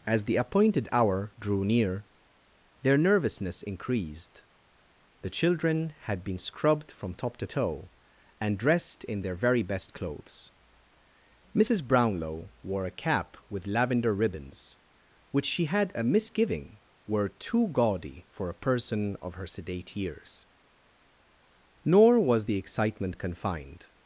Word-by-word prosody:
As 110 -1 +1
the - - +1
appointed 200 - +3
hour 105 -4 +2
drew 100 -3 -1
near, 105 -2 +1 0.8
their 135 +1 +5
nervousness 155 - +2
increased. 95 -5 -6 0.8
The - - -6
children 160 -2 +1
had 100 -5 -4
been 95 -2 -5
scrubbed 150 - +1
from 95 -3 -9
top - - -6
to - - -6
toe, - - -3 0.5
and 105 -1 -1
dressed 155 - +2
in 105 -4 -5
their 95 -1 -4
very 120 +5 +3
best 95 -3 -4
clothes; - - -9 1.0
Missus 215 -2 +4
Brownlow 95 - +1
wore 95 -1 -3
a 90 - -5
cap - - -1
with 100 -1 -7
lavender 120 +1 +2
ribbons, 80 -10 -3 0.5
which 140 0 +1
she 170 +4 +2
had 200 +4 +1
a 115 - -2
misgiving 215 - +1 0.3
were 105 -1 0
too 235 - 0
gaudy 90 - 0
for 95 -4 -6
a - - -8
person 115 -6 -1
of 90 0 -9
her 95 0 -9
sedate 90 +2 -7
years. 95 -3 -6 1.4
Nor 220 +8 +9
was 115 - +3
the 105 -1 -1
excitement 95 -1 -1
confined 90 -5 -7
110 Hz, 130 wpm, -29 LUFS, 95-140 Hz, 1.4 s, Nor